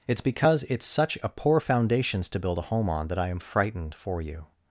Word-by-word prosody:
It's 120 -4 -1
because 150 +3 +3
it's 125 -2 +1
such 155 +4 +5
a - - -2
poor 155 +2 +2
foundations 120 - 0
to 100 - -4
build 90 -2 -3
a 85 - -4
home 110 +1 -2
on 80 -1 -3
that 90 +3 -4
I 90 0 -1
am 90 0 -6
frightened 90 -5 -3
for 90 -4 -7
you. 80 0 -11
100 Hz, 230 wpm, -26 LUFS, 90-125 Hz, -, such